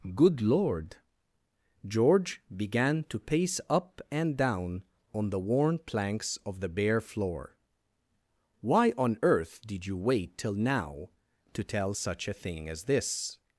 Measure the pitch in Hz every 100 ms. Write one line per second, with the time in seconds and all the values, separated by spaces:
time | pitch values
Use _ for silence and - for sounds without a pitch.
0 | 92 92 180 139 104 156 180 85 80 -
1 | _ _ _ _ _ _ _ _ 98 110
2 | 123 190 180 - _ 95 104 117 131 156
3 | 151 110 - 156 180 - - 160 - -
4 | - 147 165 135 131 98 90 90 - _
5 | _ 107 104 98 95 127 151 165 - 110
6 | 101 107 - - - 95 92 85 104 113
7 | - 110 98 80 - _ _ _ _ _
8 | _ _ _ _ _ _ 107 185 233 -
9 | 123 107 175 92 80 - 107 98 90 95
10 | 104 127 87 - 110 101 117 135 78 71
11 | - _ _ _ _ - 101 107 98 104
12 | - 101 - 98 98 82 78 80 - 135
13 | - - - - _